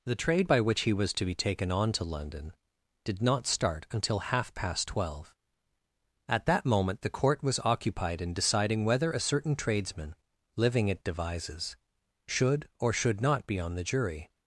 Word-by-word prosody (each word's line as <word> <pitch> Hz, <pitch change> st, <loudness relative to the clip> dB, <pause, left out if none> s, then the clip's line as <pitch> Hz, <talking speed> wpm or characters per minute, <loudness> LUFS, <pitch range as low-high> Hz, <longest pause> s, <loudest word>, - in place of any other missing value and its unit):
The 120 Hz, -1 st, -1 dB
trade 175 Hz, +6 st, +2 dB
by 145 Hz, -7 st, +6 dB
which 110 Hz, 0 st, +2 dB
he 110 Hz, -, +2 dB
was 100 Hz, -2 st, 0 dB
to 100 Hz, -, -1 dB
be 90 Hz, -1 st, -3 dB
taken 95 Hz, 0 st, -1 dB
on 105 Hz, +4 st, +2 dB
to 105 Hz, -3 st, -1 dB
London 75 Hz, -1 st, -9 dB, 0.5 s
did 105 Hz, -2 st, -5 dB
not 125 Hz, 0 st, +2 dB
start 80 Hz, -3 st, +1 dB
until 105 Hz, -2 st, 0 dB
half 90 Hz, -, -2 dB
past -, -, -2 dB
twelve. 75 Hz, +2 st, -5 dB, 0.9 s
At -, -, 0 dB
that -, -, +3 dB
moment 100 Hz, -4 st, +2 dB
the -, -, -2 dB
court 140 Hz, +2 st, +2 dB
was 135 Hz, -4 st, +1 dB
occupied 90 Hz, -7 st, -1 dB
in 85 Hz, 0 st, -4 dB
deciding 105 Hz, +3 st, +2 dB
whether 130 Hz, +9 st, +3 dB
a -, -, -2 dB
certain 145 Hz, +1 st, +1 dB
tradesman, 95 Hz, -, -3 dB, 0.4 s
living 115 Hz, -3 st, +3 dB
at 90 Hz, -, -6 dB
Devizes, 85 Hz, -3 st, -5 dB, 0.5 s
should 140 Hz, +4 st, +2 dB
or 120 Hz, -1 st, +1 dB
should 115 Hz, -4 st, +1 dB
not 140 Hz, +1 st, +2 dB
be 100 Hz, -4 st, -2 dB
on 85 Hz, 0 st, -5 dB
the 90 Hz, -, -4 dB
jury. 90 Hz, -7 st, -2 dB
105 Hz, 180 wpm, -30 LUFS, 85-120 Hz, 0.9 s, by